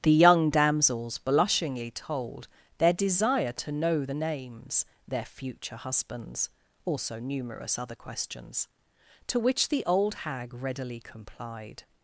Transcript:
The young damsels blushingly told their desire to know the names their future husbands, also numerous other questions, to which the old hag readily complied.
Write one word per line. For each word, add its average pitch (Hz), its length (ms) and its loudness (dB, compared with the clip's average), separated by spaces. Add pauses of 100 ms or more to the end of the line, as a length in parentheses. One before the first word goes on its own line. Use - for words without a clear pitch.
The 156 80 6
young 165 380 10
damsels 147 680 2
blushingly 135 720 0
told - 560 -6 (320)
their 170 140 6
desire 196 600 2
to - 180 -6
know 156 320 0
the 139 120 -4
names 139 720 -4 (200)
their 120 200 -4
future - 500 -10
husbands, 120 720 -6 (380)
also 127 340 -4
numerous 123 580 -6
other 120 180 -8
questions, - 720 -8 (600)
to 247 100 -2
which 240 300 2
the 285 180 0
old 202 300 2
hag 123 380 -6
readily 127 460 -6
complied. 113 840 -12 (200)